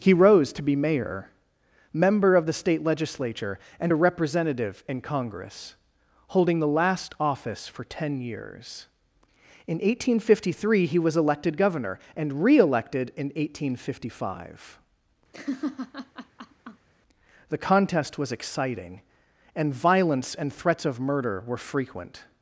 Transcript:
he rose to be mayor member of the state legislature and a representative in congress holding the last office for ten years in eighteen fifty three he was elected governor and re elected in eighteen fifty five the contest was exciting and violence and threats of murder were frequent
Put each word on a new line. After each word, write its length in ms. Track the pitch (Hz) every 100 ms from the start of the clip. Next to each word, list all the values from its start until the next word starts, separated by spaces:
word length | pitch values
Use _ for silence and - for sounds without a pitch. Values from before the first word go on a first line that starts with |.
he 120 | 190
rose 380 | 175 190 202 139
to 100 | -
be 120 | 147
mayor 540 | 143 151 147 107 95 - _ _ _ _ _ _
member 420 | 156 185 208 196 185
of 120 | 160
the 60 |
state 320 | 156 190 160
legislature 760 | 156 156 151 - 123 107 101 95 - -
and 120 | 170
a 60 | 156
representative 880 | 175 175 156 170 165 123 107 92 -
in 100 | 127
congress 760 | - 147 120 90 101 - - _ _ _ _ _ _
holding 320 | 190 175 170
the 80 | 151
last 480 | 151 180 185 - -
office 520 | 151 135 120 98 -
for 160 | - 123
ten 340 | - 151 139
years 680 | 123 104 110 92 123 - - _ _ _ _ _ _ - -
in 120 | 165
eighteen 380 | 190 233 - 233
fifty 340 | 220 208 185
three 340 | 147 208 214 170
he 140 | 170
was 160 | 165 156
elected 400 | 147 147 160 156
governor 420 | 196 165 104 95 -
and 300 | - 151 139
re 140 | 214 294
elected 560 | 175 120 - 135 123 -
in 160 | 143 156
eighteen 420 | 151 - 143 123
fifty 520 | - 123 117 - 110
five 520 | 92 82 80 - - _ _ _ _ _ - - 262 294 - 240 285 262 - - _ 233 _ 233 202 _ _ _ _ _ _ _
the 80 | 156
contest 640 | - 190 196 170 139 -
was 120 | 135
exciting 720 | 117 - - 135 107 87 92 _ _ _ _ _
and 180 | - 151
violence 640 | 127 170 190 175 131 127
and 180 | - 151
threats 320 | - 175 165
of 140 | 151 120
murder 440 | 131 143 123 95 117
were 100 | 120
frequent 680 | - 143 127 90 87 - - _